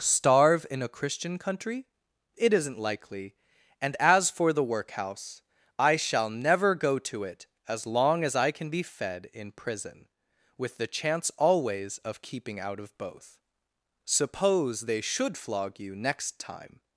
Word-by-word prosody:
Starve 150 +5 +6
in 135 -1 -5
a 120 - -3
Christian 170 +7 -5
country? 225 +7 -6 0.5
It 235 -2 +4
isn't 145 - +1
likely; 100 -2 -7 0.5
and 140 +1 -1
as 185 +1 +7
for 165 -2 +2
the 150 -2 +1
workhouse, 105 -4 -6 0.4
I 155 - +6
shall 110 -8 0
never 185 - +3
go 150 -5 +1
to - - -6
it - - -12 0.2
as 110 +1 -5
long 140 +9 +3
as 145 - 0
I - - +3
can 150 +1 -9
be 170 +3 -2
fed 90 - -8
in 105 -3 -13
prison, 110 -5 -9 0.5
with 125 -2 -6
the 115 - -2
chance 160 +6 -1
always 100 - +2
of 110 -1 -10
keeping 120 -6 -10
out 100 +1 -7
of 105 - -16
both?" - - -13 0.7
"Suppose 145 - +2
they 115 -2 -2
should 260 - -1
flog 100 -1 -6
you 100 -1 -11
next 100 - -3
time?" - - -13
135 Hz, 155 wpm, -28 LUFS, 110-165 Hz, 0.7 s, as